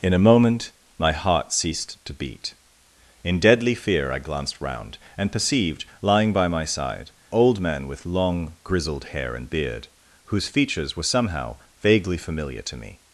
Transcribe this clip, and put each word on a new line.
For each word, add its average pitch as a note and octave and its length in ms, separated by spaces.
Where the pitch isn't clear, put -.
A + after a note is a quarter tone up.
In F#2 120
a F2+ 60
moment A#2 520
my D#2+ 140
heart D#2+ 420
ceased - 520
to - 80
beat; C#2 420
in F2 160
deadly A#2 360
fear D2+ 360
I C2 60
glanced C#2+ 420
round, A#1 380
and G2 160
perceived, G#2 540
lying G#2 320
by F#2 140
my E2 180
side, B1 460
old A#2 300
man D2 300
with C#2 180
long, F2 560
grizzled D#2 440
hair B1+ 280
and B1 160
beard, B1 380
whose G2+ 200
features G#2+ 480
were E2+ 160
somehow E2 460
vaguely F#2 360
familiar D2 460
to - 140
me. A1 240